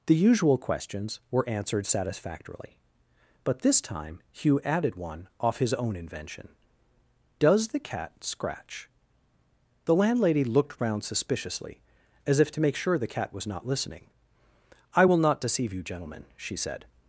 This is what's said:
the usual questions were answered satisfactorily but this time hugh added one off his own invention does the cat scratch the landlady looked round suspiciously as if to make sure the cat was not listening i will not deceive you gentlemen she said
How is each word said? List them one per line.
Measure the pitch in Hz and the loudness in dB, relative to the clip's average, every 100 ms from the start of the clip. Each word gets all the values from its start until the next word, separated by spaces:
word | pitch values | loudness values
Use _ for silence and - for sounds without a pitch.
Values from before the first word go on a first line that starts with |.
| - | 4
the | |
usual | 160 202 233 160 131 | 6 6 6 4 4
questions | - 78 - 101 107 - _ | 0 -4 -4 -8 -8 -10 _
were | 123 123 | -2 0
answered | 107 101 107 | -2 -2 -2
satisfactorily | 101 104 92 95 90 82 - 87 - _ _ _ _ _ _ _ | 0 -2 -2 -6 -10 -12 -14 -16 -16 _ _ _ _ _ _ _
but | - - | -4 2
this | 277 277 | 2 2
time | - 85 78 85 _ | -2 -10 -10 -14 _
hugh | - 151 139 | -2 2 2
added | - 165 143 | 2 -2 -2
one | 90 85 80 92 _ | -4 -10 -10 -16 _
off | 117 - | -2 0
his | 120 | -2
own | 120 123 | 0 -2
invention | 92 80 76 76 - - _ _ _ _ _ _ _ _ _ | -4 -8 -12 -12 -14 -18 _ _ _ _ _ _ _ _ _
does | 151 208 220 | 4 4 2
the | 294 | -6
cat | - 98 80 _ | -6 -8 -8 _
scratch | - - - - - - - _ _ _ _ _ _ _ _ _ | -12 -6 -6 -6 -14 -18 -18 _ _ _ _ _ _ _ _ _
the | - | 0
landlady | 165 208 247 190 151 | 4 4 4 2 2
looked | 127 120 143 - | 4 2 0 -4
round | 117 107 | -2 -2
suspiciously | - 107 - 120 - - - - _ _ _ _ | -4 -6 -4 -6 -4 -10 -12 -16 _ _ _ _
as | - 139 | 0 2
if | 151 | 2
to | - | 2
make | 151 | -2
sure | - - 170 | 0 -2 -2
the | |
cat | 113 - 107 | -2 -4 -6
was | 98 | -6
not | 104 92 123 | -8 -8 -4
listening | 135 - 80 - _ _ _ _ _ _ - _ | -4 -6 -10 -18 _ _ _ _ _ _ -20 _
i | - | 6
will | 185 175 | 6 6
not | 156 139 | 4 2
deceive | 123 - 117 | -2 -2 -4
you | 95 | -4
gentlemen | 85 87 82 73 - - | -8 -10 -10 -14 -18 -16
she | - 90 | -10 -8
said | - 67 - _ | -6 -8 -14 _